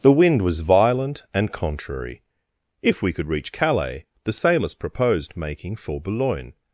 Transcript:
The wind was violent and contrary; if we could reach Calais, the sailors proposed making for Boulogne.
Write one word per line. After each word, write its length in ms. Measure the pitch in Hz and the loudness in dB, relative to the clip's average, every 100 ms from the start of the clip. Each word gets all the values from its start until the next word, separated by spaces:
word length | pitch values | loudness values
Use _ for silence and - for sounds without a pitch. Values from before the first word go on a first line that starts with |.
The 100 | 135 | 6
wind 300 | 143 175 139 | 6 4 4
was 200 | 90 80 | 2 0
violent 600 | 80 95 113 127 135 143 _ | 4 6 6 2 -4 -8 _
and 200 | 98 107 | -2 -2
contrary; 720 | - 80 73 - 67 62 62 _ _ _ _ _ _ | -2 -4 -4 -8 -8 -8 -12 _ _ _ _ _ _
if 220 | 233 - | 0 0
we 100 | 95 | -2
could 140 | 82 76 | -2 -4
reach 240 | 78 - | -4 -6
Calais, 540 | - 156 120 67 65 _ _ | -2 0 0 -2 -8 _ _
the 80 | - | -6
sailors 420 | - 170 170 80 | 0 0 0 -2
proposed 640 | - 78 - 123 92 73 - | -6 -10 -2 0 0 -2 -8
making 400 | 78 73 85 110 | -8 -8 -10 -10
for 240 | - 73 | -8 -8
Boulogne. 540 | 87 110 131 80 60 _ _ | -6 -4 -2 -4 -10 _ _